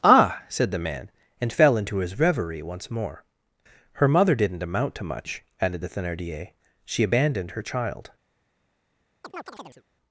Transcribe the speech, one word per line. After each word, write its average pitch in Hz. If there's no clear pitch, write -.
"Ah!" 185
said 113
the 90
man, 73
and 120
fell 143
into 104
his 95
reverie 90
once 87
more. 110
"Her 143
mother 165
didn't 92
amount 95
to -
much," -
added 90
the 87
Thénardier; 87
"she -
abandoned 117
her 104
child." -